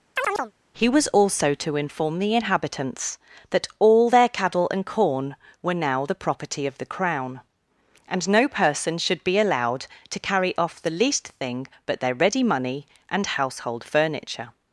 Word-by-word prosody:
He 230 +2 +4
was 300 +2 +4
also 190 -8 +4
to 150 +1 -4
inform 155 +3 -3
the 210 +3 +1
inhabitants 155 - -2 0.3
that - - +1
all 225 +3 +7
their 245 0 +7
cattle 180 -4 0
and 195 -1 -3
corn 140 -10 0 0.3
were 180 +1 -1
now 140 -4 -1
the 195 - -3
property 150 -4 -5
of 140 -1 -5
the - - -8
crown, 130 -9 -3 0.7
and 185 0 -3
no 220 +6 +6
person 165 - 0
should 180 -1 0
be 185 +3 +2
allowed 130 - +1 0.2
to 200 - -5
carry 190 -1 0
off 170 -1 -2
'the 170 - -1
least 235 - +1
thing 130 0 -6 0.2
but - - -3
their 125 -1 0
ready 195 - +2
money 140 - -1 0.2
and 190 +3 -1
household 125 -6 -3
furniture.' 150 -2 -2
170 Hz, 160 wpm, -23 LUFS, 140-200 Hz, 0.7 s, all